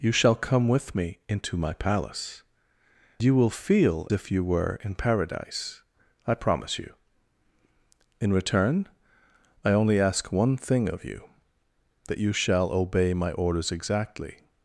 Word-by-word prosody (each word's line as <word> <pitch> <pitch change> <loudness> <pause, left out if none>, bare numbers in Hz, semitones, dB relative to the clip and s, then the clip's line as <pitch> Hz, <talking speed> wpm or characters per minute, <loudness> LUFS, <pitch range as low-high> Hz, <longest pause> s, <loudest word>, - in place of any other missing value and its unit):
You 115 - +3
shall 120 0 +6
come 120 +1 +1
with 130 0 0
me 90 0 -4
into 100 -3 -4
my 80 -1 -2
palace, 100 +2 -4 0.8
you 130 +3 +5
will 125 -3 +5
feel 110 - +2
if 100 -1 -2
you 95 -1 +1
were 90 -1 -1
in 100 -3 -6
Paradise, 115 -3 -3 0.4
I - - +2
promise - - -1
you. - - -13 1.2
In 100 - +1
return, 105 - +1 0.7
I 100 - +3
only 105 0 +4
ask 95 -1 +1
one 115 +8 +3
thing 130 -2 0
of - - -8
you, - - -12 0.8
that - - -4
you 105 -1 0
shall 90 -5 +2
obey 90 0 +1
my 85 -1 -2
orders 85 -1 -1
exactly. 105 +5 -5
100 Hz, 145 wpm, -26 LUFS, 90-115 Hz, 1.2 s, shall